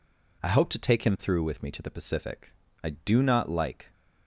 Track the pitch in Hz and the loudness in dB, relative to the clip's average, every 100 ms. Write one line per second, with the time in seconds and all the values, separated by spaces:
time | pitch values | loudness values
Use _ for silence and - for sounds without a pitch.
0 | _ _ _ _ 87 101 - - - 123 | _ _ _ _ 0 2 2 -2 2 4
1 | - 98 - 87 78 73 71 - - - | 4 0 0 0 0 -4 -8 -8 -12 -6
2 | - 80 - - - _ _ _ 82 73 | -4 -4 -6 -12 -16 _ _ _ -8 -6
3 | - 113 135 120 - 85 73 - - _ | 2 2 4 2 0 -2 -4 -6 -20 _
4 | _ _ | _ _